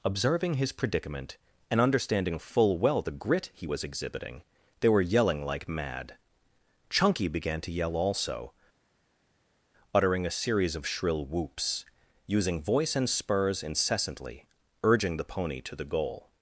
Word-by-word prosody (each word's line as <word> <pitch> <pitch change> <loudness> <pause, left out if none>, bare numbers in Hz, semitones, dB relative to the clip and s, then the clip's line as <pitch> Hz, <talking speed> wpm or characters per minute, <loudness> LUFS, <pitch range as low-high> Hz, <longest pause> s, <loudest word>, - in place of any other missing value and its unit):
Observing 160 - +1
his 135 0 0
predicament 70 -3 -4 0.3
and 115 - +2
understanding 105 -9 +2
full 100 -7 +3
well - - +3
the - - -5
grit 70 - -1
he - - -10
was - - -3
exhibiting, 60 - -7 0.4
they - - +3
were 105 -3 +7
yelling 90 -6 +2
like 70 0 -5
mad. 70 -6 -6 0.8
Chunky 180 - +4
began 80 -1 -3
to 90 - -7
yell 85 -1 -2
also, 100 +4 -1 1.4
uttering 95 -2 +3
a 85 - -2
series 95 -9 +1
of 75 - -8
shrill 80 -5 -1
whoops, 80 0 -2 0.4
using 95 -6 +1
voice 150 - +2
and 130 -2 +1
spurs 100 -7 +1
incessantly, 75 0 -1 0.4
urging 105 -7 +4
the - - -4
pony 80 -9 -5
to - - -9
the - - -7
goal. - - -4
90 Hz, 145 wpm, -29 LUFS, 80-110 Hz, 1.4 s, were